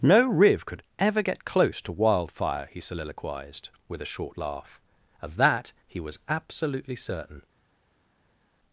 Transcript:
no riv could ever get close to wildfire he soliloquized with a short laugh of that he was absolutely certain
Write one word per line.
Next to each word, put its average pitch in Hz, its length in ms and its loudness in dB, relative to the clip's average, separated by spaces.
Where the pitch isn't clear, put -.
no 214 240 8
riv 170 380 4
could - 160 -10
ever 208 240 2
get - 240 -4
close - 380 2
to 98 100 -8
wildfire 85 800 0
he - 80 -12
soliloquized 76 880 -8
with 78 120 -8
a 73 100 -8
short 82 280 -8
laugh 73 400 -8
of 76 160 -10
that 123 340 2
he - 120 -8
was 76 280 -10
absolutely 143 680 -4
certain 76 480 -8